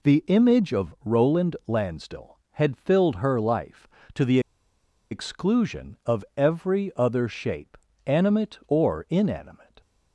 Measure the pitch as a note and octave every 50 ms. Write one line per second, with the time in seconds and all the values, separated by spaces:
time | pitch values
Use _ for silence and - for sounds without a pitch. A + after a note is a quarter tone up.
0 | _ C#3+ C#3+ D#3 - - F3+ A3 A#3+ B3 A#3+ B3 G3 - - G2+ F#2+ D#2 - _
1 | - G#2 A2+ A#2 A#2 C#3 D#3 F3 F3+ F3 - - _ - A2 A2+ G#2 F#2 E2 D2+
2 | - - - - - - - _ _ _ _ - D3+ D3 B2+ _ _ - F#3 F#3+
3 | F#3 E3 A#2 F2+ A2 C3+ C3 A#2 G#2+ A2 A#2 G2+ D2 - - _ _ _ _ _
4 | - - - - C#3+ A#2+ B2+ B2+ B2 _ _ _ _ _ _ _ _ _ _ _
5 | _ _ A2 - - - - - - F#3 A3+ B3 A3 - - C2+ C#2 C#2+ - _
6 | _ - A#2 G#2+ - _ _ - C#3 D3+ E3 E3 - F3+ F#3+ G3 G3 F#3 - -
7 | B2 B2 A#2 B2 B2 A2+ - - - A#2+ F#2+ D3 - _ - _ _ _ _ _
8 | _ - C#3 E3 F#3 G3+ G#3 G#3+ G#3+ - - - _ _ C#3+ D#3 D#3+ A2 D#2+ D#2
9 | - _ D#3 F#3 G#3+ D#3+ F#2+ C#2+ C#2+ - - _ - _ _ - _ _ _ _
10 | _ _